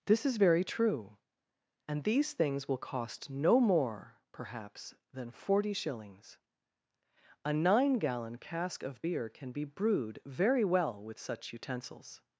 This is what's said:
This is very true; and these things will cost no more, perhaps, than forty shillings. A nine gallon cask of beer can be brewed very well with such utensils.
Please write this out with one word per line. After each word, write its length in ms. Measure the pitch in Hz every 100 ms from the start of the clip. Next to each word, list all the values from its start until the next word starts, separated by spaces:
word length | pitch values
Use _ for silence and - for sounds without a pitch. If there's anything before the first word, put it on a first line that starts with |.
This 200 | - 226
is 120 | 277 233
very 260 | 190 165
true; 540 | 185 - 226 139 101 104 _ _ _ _ _ _ -
and 160 | 147
these 300 | 170 247 294
things 340 | - 151 139 -
will 100 | 131
cost 520 | - 131 117 - -
no 300 | 135 156 247
more, 640 | 233 175 123 104 - _ _
perhaps, 640 | - - 123 104 - - - _
than 160 | 131 117
forty 420 | - - 196 208
shillings. 640 | 202 160 120 104 98 - - _ _ _ _ _ _ _ _ _ -
A 80 | 151
nine 460 | 151 170 220 277 254
gallon 380 | 151 123 113 120
cask 460 | - 165 180 -
of 200 | - 131
beer 280 | 170 160 113
can 240 | - 131
be 120 | 127
brewed 560 | 147 - 214 185 110 110
very 400 | 143 131 208 269
well 380 | 202 180 147 104
with 180 | 107 110
such 340 | - 117 -
utensils. 680 | 117 - 123 - 113 - - _